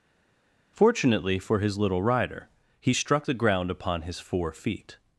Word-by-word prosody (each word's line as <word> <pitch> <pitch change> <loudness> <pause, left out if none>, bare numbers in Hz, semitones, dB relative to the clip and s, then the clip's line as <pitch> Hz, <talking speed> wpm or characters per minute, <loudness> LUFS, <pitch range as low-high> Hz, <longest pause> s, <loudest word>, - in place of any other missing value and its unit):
Fortunately 125 - +4
for 105 +3 -1
his 105 -1 -1
little 95 -3 0
rider 120 -4 0 0.3
he 125 - +2
struck 145 +3 +1
the 150 - -1
ground 100 -6 +1
upon 90 -2 -4
his 85 +1 -9
four 85 -4 -4
feet. - - -8
100 Hz, 150 wpm, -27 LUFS, 90-125 Hz, 0.3 s, Fortunately